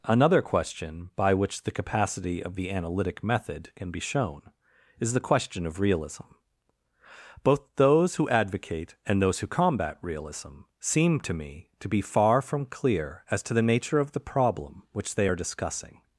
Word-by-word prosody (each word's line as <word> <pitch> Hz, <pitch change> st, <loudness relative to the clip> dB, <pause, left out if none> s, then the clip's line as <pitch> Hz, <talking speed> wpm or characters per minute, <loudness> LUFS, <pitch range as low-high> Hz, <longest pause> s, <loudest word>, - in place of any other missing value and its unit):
Another -, -, +6 dB
question 85 Hz, +3 st, -4 dB
by 95 Hz, -2 st, +4 dB
which 100 Hz, +1 st, -1 dB
the -, -, -4 dB
capacity 90 Hz, -2 st, -2 dB
of 90 Hz, +1 st, -9 dB
the 95 Hz, 0 st, -5 dB
analytic 90 Hz, 0 st, -3 dB
method -, -, -3 dB
can 90 Hz, -3 st, -9 dB
be 85 Hz, -, -7 dB
shown -, -, -3 dB, 0.5 s
is 115 Hz, 0 st, 0 dB
the 130 Hz, -, -1 dB
question 130 Hz, -9 st, +1 dB
of 80 Hz, +4 st, -9 dB
realism. 95 Hz, -7 st, 0 dB, 1.2 s
Both 140 Hz, +2 st, +5 dB
those 155 Hz, +6 st, +6 dB
who 155 Hz, -3 st, +1 dB
advocate 95 Hz, -7 st, -1 dB
and 100 Hz, -2 st, +2 dB
those 95 Hz, -1 st, +3 dB
who -, -, -5 dB
combat 180 Hz, +1 st, +1 dB
realism 75 Hz, -3 st, -9 dB, 0.2 s
seem 160 Hz, -1 st, +3 dB
to 95 Hz, -, -4 dB
me 75 Hz, +2 st, -12 dB
to -, -, -8 dB
be 105 Hz, -2 st, +2 dB
far 110 Hz, +5 st, +4 dB
from 145 Hz, 0 st, -4 dB
clear -, -, -2 dB
as -, -, -1 dB
to -, -, -5 dB
the 115 Hz, 0 st, +4 dB
nature 120 Hz, +6 st, +3 dB
of 145 Hz, 0 st, -1 dB
the -, -, -3 dB
problem 115 Hz, -, -1 dB
which -, -, -5 dB
they 100 Hz, -2 st, +2 dB
are 90 Hz, -, +1 dB
discussing. 90 Hz, -, -6 dB
100 Hz, 170 wpm, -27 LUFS, 85-130 Hz, 1.2 s, Another